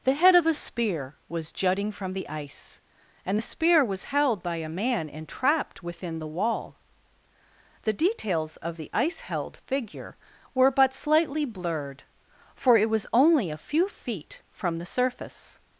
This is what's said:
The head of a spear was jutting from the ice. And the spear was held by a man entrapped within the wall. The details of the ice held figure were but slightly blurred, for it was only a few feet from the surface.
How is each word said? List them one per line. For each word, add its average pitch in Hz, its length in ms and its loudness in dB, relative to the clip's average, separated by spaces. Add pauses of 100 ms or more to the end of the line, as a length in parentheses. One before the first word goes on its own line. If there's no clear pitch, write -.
The 262 100 2
head 349 220 6
of 320 120 6
a 320 60 2
spear 175 640 -2 (120)
was 165 220 -4
jutting 196 400 0
from 190 220 -6
the 190 160 -6
ice. - 520 -10 (460)
And 202 120 0
the 214 60 0
spear 330 420 2
was 196 220 -4
held 262 400 0
by 170 140 -2
a 160 120 -4
man 185 380 -2
entrapped - 760 -4
within 170 380 -6
the 156 80 -6
wall. 160 500 -4 (1040)
The 214 100 0
details 208 640 0
of 170 180 -6
the 165 160 -8
ice 285 300 0
held 147 360 -4
figure 196 600 -6 (360)
were 254 180 4
but 269 220 4
slightly 302 520 0
blurred, 170 580 -4 (520)
for 240 220 4
it 214 120 4
was 220 240 0
only 269 360 6
a 151 80 -4
few 339 300 0
feet - 540 -8 (100)
from 165 260 -2
the 170 80 -6
surface. - 720 -4 (200)